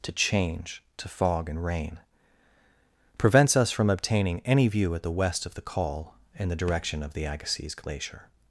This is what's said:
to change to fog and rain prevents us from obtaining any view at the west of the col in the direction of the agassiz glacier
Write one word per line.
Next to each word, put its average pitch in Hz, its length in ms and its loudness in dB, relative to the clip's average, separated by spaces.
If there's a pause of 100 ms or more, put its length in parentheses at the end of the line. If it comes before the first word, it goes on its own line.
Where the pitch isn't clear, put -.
to - 80 -8
change 85 720 -2 (140)
to - 100 -12
fog 85 420 0
and 80 140 -4
rain 85 360 -4 (1160)
prevents 135 380 6
us 127 160 4
from 107 180 2
obtaining 95 560 0
any 131 220 4
view 101 280 0
at 82 80 -8
the 82 80 -4
west 92 340 -2
of - 80 -12
the - 80 -12
col 95 540 -6 (200)
in 98 140 -4
the 85 60 -2
direction 82 480 -2
of 73 100 -10
the 78 120 -4
agassiz 73 500 -6
glacier - 560 -12 (180)